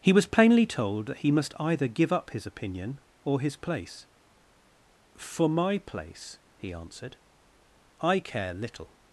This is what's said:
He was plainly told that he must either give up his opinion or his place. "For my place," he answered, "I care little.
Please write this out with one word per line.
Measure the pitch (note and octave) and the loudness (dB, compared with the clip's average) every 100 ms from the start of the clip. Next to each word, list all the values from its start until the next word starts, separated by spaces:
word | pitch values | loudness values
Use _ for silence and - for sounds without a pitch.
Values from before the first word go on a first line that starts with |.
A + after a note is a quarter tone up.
He | - | 6
was | F#3+ | 6
plainly | G3 - A3+ A#3 | 4 6 8 6
told | A3 - G#2 G#2+ A2 | 4 0 -2 -2 -6
that | - | -2
he | C#3+ | 2
must | D3+ C#3+ - | 2 0 -6
either | D#3 D#3+ C3+ | -4 0 -2
give | A2+ D#3+ | 0 0
up | F3+ - | 0 -4
his | A2+ G2 | -10 -10
opinion | - G#2 F#2 G2 C#3 _ _ | -10 -8 -6 -8 -10 _ _
or | C#3+ C#3 | -2 -2
his | D3 - | -2 -6
place. | - D3 E2 - - _ _ _ _ _ _ _ _ _ _ - | -6 -6 -8 -18 -20 _ _ _ _ _ _ _ _ _ _ -20
"For | - - D#3+ | -14 0 2
my | D#3+ F#3 G3+ | 2 0 -2
place," | - F#2+ D#2+ - - - _ | -6 -12 -12 -16 -18 -20 _
he | _ G2 | _ -10
answered, | E2+ E2 - - - _ _ _ _ _ _ _ _ | -10 -12 -14 -16 -18 _ _ _ _ _ _ _ _
"I | E3 F#3+ | 0 0
care | - A2+ F#2 | -2 -6 -6
little. | F2+ A#2 - - _ _ | -6 -10 -10 -18 _ _